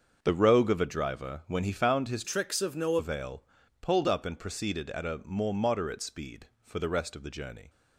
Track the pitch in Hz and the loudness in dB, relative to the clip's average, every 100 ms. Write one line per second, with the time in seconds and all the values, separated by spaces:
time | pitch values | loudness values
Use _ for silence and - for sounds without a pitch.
0 | _ _ - 85 107 123 110 92 85 78 | _ _ 0 6 8 8 6 2 2 0
1 | 69 65 65 73 - 90 98 101 120 135 | -2 -2 -8 -10 -4 -2 0 2 2 2
2 | 123 120 - 196 190 - 190 143 165 165 | 0 -6 -4 -4 -4 -4 -4 -2 0 0
3 | 160 73 65 67 _ _ _ _ - 185 | 0 -6 -6 -10 _ _ _ _ 0 2
4 | 131 92 90 80 98 - 107 82 71 - | 2 0 -2 -6 -8 -4 -4 -2 -4 -4
5 | 82 78 - 98 107 101 117 110 80 - | -4 -6 -6 -2 -2 0 0 0 -2 -6
6 | - - 69 57 - _ _ 90 82 87 | -10 -10 -12 -12 -20 _ _ -4 0 0
7 | 80 76 71 76 67 57 50 _ _ | -2 -10 -10 -8 -10 -12 -20 _ _